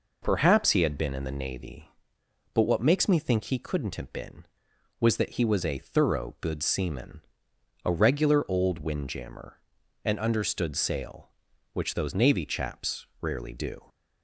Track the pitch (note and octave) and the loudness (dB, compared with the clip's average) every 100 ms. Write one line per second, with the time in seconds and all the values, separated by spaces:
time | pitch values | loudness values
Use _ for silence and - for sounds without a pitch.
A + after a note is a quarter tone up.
0 | _ _ - F#2 D#3+ G#3+ - F#2 D#2+ D2 | _ _ 0 4 6 4 4 2 2 0
1 | D2 C2+ C2+ C#2 C2+ B1 - C#2+ - _ | -2 -2 -4 -4 -6 -6 -10 -14 -18 _
2 | _ _ _ _ _ - A#2+ A2+ A#2+ F#3+ | _ _ _ _ _ 0 2 2 4 2
3 | - F3 - A2+ - B2+ - F3+ A2+ - | 2 2 2 0 0 -4 -2 -4 -2 -6
4 | C2+ - - - - _ _ _ _ _ | -8 -8 -10 -14 -20 _ _ _ _ _
5 | A#2 - A2 - A2+ G#2 E2 C#2 - D3+ | 2 2 -2 0 2 2 0 -4 -2 2
6 | C3+ C#2 A#1+ - E2 D#2 - - F2+ C2+ | 2 0 -2 -4 -4 -2 -4 -2 -2 -4
7 | G1+ - _ _ _ _ _ _ - E2+ | -10 -16 _ _ _ _ _ _ -2 4
8 | A2 C#3+ D3 D3 - F#2 F#2 E2 D2+ D2 | 4 4 4 4 2 2 2 0 -2 -2
9 | C#2 C2+ A#1+ G#1+ - - _ _ _ _ | -4 -6 -10 -12 -16 -20 _ _ _ _
10 | A2 G#2 A2+ A2 G#2 - E2+ C#2+ - D2 | -4 -2 0 0 -2 -2 -2 -2 -2 -4
11 | B1 - - _ _ _ _ G2 E2+ - | -4 -12 -20 _ _ _ _ -6 -4 -2
12 | D2+ F#2 B2+ G#2+ D2 - B1+ - - - | -2 2 4 2 -2 -4 -6 -6 -8 -8
13 | - _ D#2+ C2 A#1 A#1 C#2 G1+ - _ | -14 _ -4 -4 -6 -6 -6 -8 -16 _
14 | _ _ | _ _